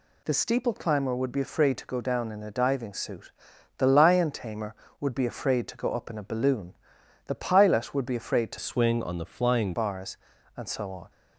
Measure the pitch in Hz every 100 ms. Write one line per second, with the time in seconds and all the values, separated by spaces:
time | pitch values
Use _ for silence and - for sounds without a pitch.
0 | _ _ - 143 - 233 240 - 175 147
1 | 135 123 127 135 131 - 147 127 - 127
2 | 120 123 113 107 107 113 127 135 110 -
3 | - 92 - _ - - _ - 131 135
4 | 160 180 160 - 113 107 107 - - _
5 | 143 127 123 - 139 127 113 - 120 123
6 | - 110 101 113 135 123 90 - _ _
7 | _ _ - 143 - 185 202 117 - 143
8 | 123 120 - 127 113 - - - 117 117
9 | - 87 82 - 123 123 101 90 107 95
10 | 95 - _ _ _ - 113 - 98 92
11 | 98 _ _